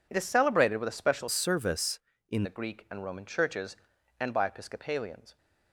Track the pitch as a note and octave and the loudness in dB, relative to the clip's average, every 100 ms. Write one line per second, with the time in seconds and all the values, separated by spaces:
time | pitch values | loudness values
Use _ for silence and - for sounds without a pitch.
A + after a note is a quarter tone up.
0 | _ F#3 - A#3+ C#4+ G3 A#2 A2 A2+ - | _ -6 2 4 4 6 6 4 -4 0
1 | D3+ C#3 A#2+ - F3 F3+ G#2 D#2+ - - | 0 2 -2 -2 2 2 2 0 -2 -6
2 | _ _ _ A2 G2 - A2+ G#2 _ G2+ | _ _ _ -2 -2 -2 -6 -8 _ -8
3 | F#2+ F#2 G2+ - D#3+ G2 F#2+ - _ _ | -6 -8 -6 -2 0 -2 -8 -12 _ _
4 | _ _ B2+ A2+ G2 - - - - D3 | _ _ -2 2 0 -2 -12 -10 -4 -4
5 | G#2 - - _ _ _ _ | -4 -10 -18 _ _ _ _